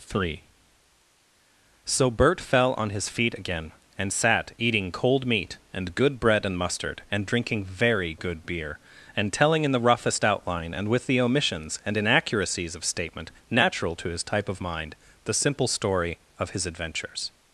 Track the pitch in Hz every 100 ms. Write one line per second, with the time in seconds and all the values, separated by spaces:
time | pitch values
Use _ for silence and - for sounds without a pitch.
0 | - 107 90 78 - _ _ _ _ _
1 | _ _ _ _ _ _ _ _ - -
2 | 131 110 135 180 - 127 127 - 107 101
3 | - - 117 - 95 85 80 - _ -
4 | 98 - 117 104 - - 117 110 92 -
5 | 123 135 127 110 - - _ 95 92 87
6 | 139 127 117 107 98 90 87 - 73 -
7 | - 104 98 120 117 113 95 92 120 110
8 | 87 78 92 82 - 85 76 73 - -
9 | - - 101 - 151 160 147 127 117 120
10 | - - 110 98 - 85 82 82 104 123
11 | - 127 120 135 - 85 113 - 104 104
12 | 104 143 - 107 87 - 85 85 - -
13 | 80 - 80 - _ 120 180 - 90 82
14 | 92 85 - 104 104 92 92 82 78 -
15 | - _ - 107 147 139 127 - 107 92
16 | 85 80 _ - 90 98 87 82 82 -
17 | - - - _ _